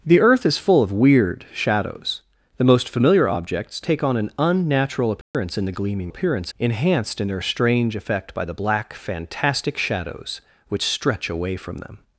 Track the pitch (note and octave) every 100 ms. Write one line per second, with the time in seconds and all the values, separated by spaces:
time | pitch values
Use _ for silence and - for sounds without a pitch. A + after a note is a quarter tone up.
0 | D#3 F3 A3+ B3+ D#3 C#3+ - F3 G2+ G2
1 | C3+ C3+ F#2+ - - - - G#2 F#2 -
2 | - - _ _ _ _ B2+ B2+ - B2+
3 | C3 F#3+ A2+ F2 E2+ F2+ - - - D#3
4 | C#3+ A#2+ G#2+ - D#3+ F#3 E3 C3+ C3+ -
5 | A#2 G2+ - - F2+ - F#2+ F#2 G2+ G2+
6 | F2+ - F#3 A#2 F2+ - A#2+ G#2+ E3 D#3+
7 | G#2 - G2+ F#2+ - - A#2+ A#2+ A#2 G#2+
8 | - G2+ - - E2+ E2+ G#2 G#2+ - -
9 | - F2 E2 - C#3+ C#3 - - - G2+
10 | D#2+ - - - _ _ _ G2+ - -
11 | D3 A2+ - E2+ F2+ F#2 - - - -
12 | _